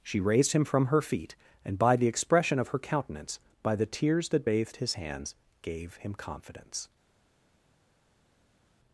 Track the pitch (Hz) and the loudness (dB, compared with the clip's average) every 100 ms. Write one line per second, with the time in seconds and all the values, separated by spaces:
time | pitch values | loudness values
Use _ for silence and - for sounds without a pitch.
0 | - 104 95 113 143 156 143 135 131 151 | -2 0 4 4 4 2 2 2 4 2
1 | - 104 80 - - _ - 98 117 123 | 0 -6 -6 -18 -20 _ -8 2 4 6
2 | 120 - - 170 165 139 117 139 - 151 | 4 0 2 2 4 -2 0 -4 -2 -4
3 | - 76 73 - _ _ 113 104 107 - | -4 -12 -12 -14 _ _ -2 0 -2 0
4 | 151 165 165 151 123 110 110 - 123 - | 2 2 2 0 2 0 -2 -6 -6 -6
5 | 78 69 71 - _ _ 85 82 87 - | -8 -8 -10 -14 _ _ -10 -8 -10 -10
6 | 101 101 - 80 - 82 - - - _ | -10 -10 -10 -12 -14 -20 -14 -14 -14 _
7 | _ _ _ _ _ _ _ _ _ _ | _ _ _ _ _ _ _ _ _ _
8 | _ _ _ _ _ _ _ _ _ | _ _ _ _ _ _ _ _ _